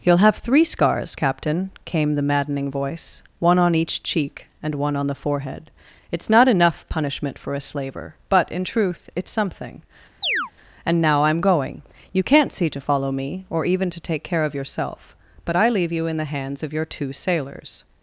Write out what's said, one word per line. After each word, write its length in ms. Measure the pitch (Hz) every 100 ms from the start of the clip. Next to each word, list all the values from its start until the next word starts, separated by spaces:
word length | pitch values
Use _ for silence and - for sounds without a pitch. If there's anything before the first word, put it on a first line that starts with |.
"You'll 220 | - 175
have 120 | 214 208
three 260 | - 269
scars, 520 | 330 - 143 120 156
captain," 580 | - 143 - 151 160 190 -
came 320 | - 165 151
the 80 | 147
maddening 480 | 143 143 143 143 139
voice, 500 | 139 139 165 - - - _
"one 180 | 170 180
on 160 | 175
each 260 | 165 165 -
cheek 460 | - - 139 - - _
and 120 | 151
one 200 | 143 147
on 120 | 143 139
the 140 | 139
forehead. 500 | 151 143 135 143 156 - - - _
It's 200 | 170 -
not 180 | 220 254
enough 400 | 190 170 - -
punishment 500 | 160 147 - 147 -
for 160 | -
a 80 | 143
slaver, 540 | - 147 135 82 82 - _
but, 200 | 190 -
in 140 | 180
truth, 460 | 185 233 190 175 - -
it's 140 | -
something. 520 | - 202 - 123 - _ - - _ - 1077 - - - - -
And 160 | 170
now 220 | 160 147
I'm 180 | 151 160
going. 400 | 190 165 131 - - - -
You 100 | 185
can't 300 | - 302 285
see 180 | - 165
to 100 | 139
follow 320 | - 143 135
me, 360 | 135 135 180 185
or 160 | 165
even 240 | 156 180 185
to 140 | 165
take 220 | - 156
care 200 | - 170
of 100 | 151
yourself 640 | 143 135 - 131 - - - _ - -
but 100 | 170
I 120 | 226
leave 240 | 220 170
you 140 | 165 165
in 100 | 160
the 80 |
hands 380 | 151 143 135 139
of 100 | 147
your 140 | 156 156
two 260 | - 139
sailors." 720 | 135 - 170 135 - - - - _